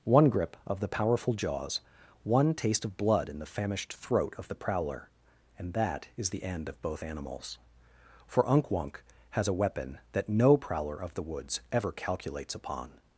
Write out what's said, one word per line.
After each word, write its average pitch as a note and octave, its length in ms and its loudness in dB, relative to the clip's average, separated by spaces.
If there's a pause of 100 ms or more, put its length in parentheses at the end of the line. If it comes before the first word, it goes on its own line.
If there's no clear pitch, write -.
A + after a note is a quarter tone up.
One C3+ 240 8
grip F#2+ 360 0
of G2+ 140 -2
the G2+ 80 -2
powerful A2+ 480 2
jaws, C#2+ 440 -4 (440)
one C#3+ 320 2
taste G#2+ 300 -2
of G2+ 120 -8
blood G2+ 320 2
in D2 80 -10
the D#2 80 -8
famished G2+ 480 -6
throat - 420 0
of - 120 -12
the - 80 -8
prowler D#2 540 -4 (500)
and F2+ 160 -8
that G2+ 320 -2 (100)
is G#2+ 140 -4
the G2 100 -6
end E2+ 260 -6
of C2 140 -10
both D#2 240 -6
animals. C#2+ 560 -8 (680)
For - 240 4
Unk C#3 220 4
Wunk D#2+ 320 -4 (280)
has G#2 180 0
a G2 40 2
weapon D2+ 460 -2 (140)
that G2 160 -2
no A#2+ 280 8
prowler D2+ 380 -4
of F2+ 200 -8
the F2 80 -4
woods D#2 360 -6 (140)
ever G#2 180 0
calculates - 640 -6
upon. - 460 -8 (160)